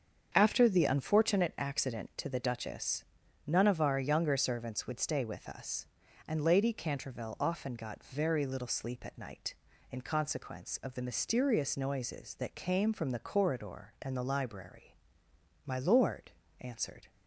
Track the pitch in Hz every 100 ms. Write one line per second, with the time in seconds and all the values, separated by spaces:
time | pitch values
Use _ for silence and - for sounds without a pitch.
0 | _ _ _ 185 208 - 240 180 156 139
1 | - 208 220 196 180 - 139 - 131 113
2 | - - 135 131 127 120 - - - -
3 | - _ _ _ - 170 208 165 151 135
4 | 131 151 160 139 - 120 117 107 - -
5 | - 147 113 104 - - - - - _
6 | _ - - 156 151 185 233 220 165 143
7 | 139 123 113 113 147 170 156 120 113 -
8 | - 131 160 156 139 131 120 - 120 123
9 | - - 90 - - - _ - - 127
10 | - 156 147 127 - 90 - - 131 123
11 | 123 - - 226 277 196 139 - 135 139
12 | 120 - 107 - - - - 185 214 214
13 | 139 120 - 202 190 127 101 - - _
14 | 139 131 123 139 127 101 - - - -
15 | _ _ _ _ _ _ - 131 139 247
16 | 165 87 - - _ - 127 117 - -
17 | - _